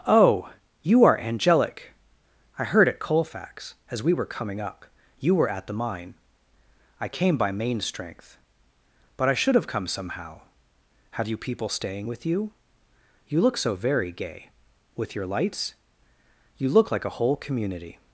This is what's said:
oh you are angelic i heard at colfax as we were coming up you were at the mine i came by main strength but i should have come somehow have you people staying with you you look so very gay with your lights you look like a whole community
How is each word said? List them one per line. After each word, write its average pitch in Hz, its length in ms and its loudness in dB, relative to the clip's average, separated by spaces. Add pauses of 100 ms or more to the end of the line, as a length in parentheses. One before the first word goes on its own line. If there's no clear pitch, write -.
oh 170 440 6 (300)
you 233 220 6
are 147 160 8
angelic 117 720 0 (640)
i 135 60 -4
heard 165 240 6
at 120 100 -2
colfax - 760 -4 (160)
as 113 100 -6
we 151 120 2
were 127 120 -2
coming 104 340 -8
up - 280 -10 (320)
you 165 160 2
were 151 120 2
at 98 200 -8
the 104 100 -8
mine 98 380 -8 (840)
i 110 80 -6
came 175 300 0
by 104 140 0
main 113 300 -2
strength - 580 -12 (760)
but 131 140 0
i 135 60 0
should - 180 2
have 226 140 4
come 101 180 -6
somehow 85 560 -10 (680)
have 110 160 -4
you 110 100 -4
people 110 320 -6
staying 101 380 -6
with 117 180 -10
you 196 300 -2 (720)
you 151 160 0
look 254 160 4
so 113 160 0
very 104 360 0
gay 87 380 -10 (480)
with 113 180 -6
your 98 120 -4
lights 127 480 -4 (840)
you 131 100 -2
look 220 240 4
like 101 140 -4
a 95 40 -2
whole 123 260 0
community 95 600 -6 (160)